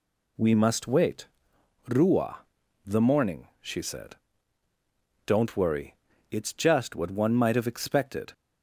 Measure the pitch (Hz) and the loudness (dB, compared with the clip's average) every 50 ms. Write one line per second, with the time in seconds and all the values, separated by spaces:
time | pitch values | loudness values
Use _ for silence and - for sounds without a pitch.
0 | _ _ _ _ _ _ _ - 113 113 113 107 110 113 113 - - 123 123 165 | _ _ _ _ _ _ _ 0 2 4 4 4 4 2 0 -2 -4 0 2 2
1 | 175 92 - - - _ _ _ _ _ _ _ _ _ _ _ _ - 120 127 | 2 2 -2 -8 -20 _ _ _ _ _ _ _ _ _ _ _ _ -2 2 2
2 | 165 190 143 90 67 - - - _ _ _ _ _ _ _ _ _ 98 101 110 | 4 4 4 2 0 -4 -10 -16 _ _ _ _ _ _ _ _ _ -2 0 2
3 | 113 123 143 147 127 98 80 64 64 _ _ _ _ - - 90 80 - - 64 | 4 4 4 2 0 -2 -4 -8 -14 _ _ _ _ -10 -8 -8 -8 -8 -10 -12
4 | 53 - - _ _ _ _ _ _ _ _ _ _ _ _ _ _ _ _ _ | -14 -18 -20 _ _ _ _ _ _ _ _ _ _ _ _ _ _ _ _ _
5 | _ _ _ _ _ - 104 107 117 110 - 104 92 85 76 71 69 - _ _ | _ _ _ _ _ 0 2 2 2 0 0 0 0 0 0 -4 -6 -10 _ _
6 | _ _ _ _ _ _ - 107 - - - - - 160 160 131 113 - - - | _ _ _ _ _ _ -10 -8 -8 -8 -8 -2 2 2 2 2 -2 -6 -6 -6
7 | 82 90 98 101 107 110 117 123 120 113 113 123 110 120 - - - - - 143 | -6 -6 -2 -2 0 0 2 2 2 2 0 0 -2 -4 -8 -8 -8 -2 -2 -2
8 | 131 _ - - - - - _ _ _ _ _ | -2 _ -10 -10 -10 -12 -20 _ _ _ _ _